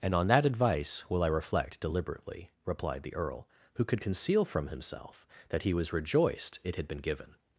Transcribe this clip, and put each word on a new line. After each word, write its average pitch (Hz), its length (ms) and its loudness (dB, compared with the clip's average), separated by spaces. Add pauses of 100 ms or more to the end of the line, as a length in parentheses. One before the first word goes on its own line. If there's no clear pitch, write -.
"And 92 140 2
on 87 120 4
that 131 180 6
advice 113 640 0
will 90 140 4
I 82 40 4
reflect 78 520 0
deliberately," 90 720 -4 (160)
replied 71 380 -4
the - 100 -10
Earl, 69 340 -4 (280)
who 120 100 2
could 113 160 0
conceal 180 460 2
from 73 220 -2
himself - 600 -10 (220)
that - 140 -2
he 95 100 4
was 85 200 0
rejoiced - 720 0
it 90 120 -4
had 76 120 -4
been 73 120 -8
given. 73 360 -6 (240)